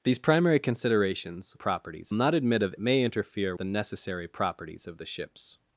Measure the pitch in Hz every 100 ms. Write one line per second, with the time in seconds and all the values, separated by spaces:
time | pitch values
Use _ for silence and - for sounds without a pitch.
0 | - 123 - 160 175 151 - 117 120 110
1 | 98 92 87 87 - - 104 87 - 80
2 | 85 104 135 165 120 113 98 - 113 131
3 | 123 110 - - 95 90 95 104 104 95
4 | - 90 82 - 95 - 80 82 - 80
5 | 82 - 78 - - - _